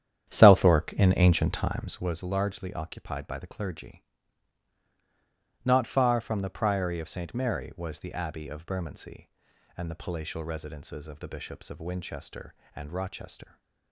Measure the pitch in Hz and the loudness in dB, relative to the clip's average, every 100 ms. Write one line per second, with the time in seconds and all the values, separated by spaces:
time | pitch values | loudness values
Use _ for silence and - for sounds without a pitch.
0 | _ _ _ - 107 95 92 78 - - | _ _ _ 10 10 12 8 4 2 4
1 | 95 - 90 87 82 - - - 92 - | 4 8 6 6 2 0 -4 -4 -6 -4
2 | 90 82 90 95 101 - 92 - 78 - | -4 -4 -4 -2 -2 -6 -8 -8 -10 -12
3 | - 71 - 69 - - 101 80 60 - | -8 -8 -6 -10 -10 -8 -8 -8 -14 -18
4 | _ _ _ _ _ _ _ _ _ _ | _ _ _ _ _ _ _ _ _ _
5 | _ _ _ _ _ _ 127 131 120 - | _ _ _ _ _ _ 2 2 2 2
6 | 127 120 - 104 98 - 107 101 90 85 | 2 2 -2 -4 -4 -2 0 2 0 -4
7 | 80 92 87 120 127 82 65 - 82 78 | -6 -6 -6 -4 -2 -2 -6 -8 -8 -6
8 | 90 - 82 80 73 76 - 95 82 - | -8 -6 -6 -6 -10 -10 -4 -4 -4 -8
9 | - - _ _ _ _ _ - 85 80 | -12 -14 _ _ _ _ _ -8 -8 -6
10 | - 85 78 82 80 80 76 76 71 73 | -6 -6 -6 -6 -6 -6 -6 -10 -10 -10
11 | 76 76 80 73 - 76 - 78 82 90 | -10 -10 -10 -10 -10 -12 -10 -8 -6 -6
12 | - 71 - - - _ _ - 73 90 | -6 -8 -8 -10 -14 _ _ -12 -8 -6
13 | 95 - - - - _ _ _ _ | -6 -8 -12 -14 -14 _ _ _ _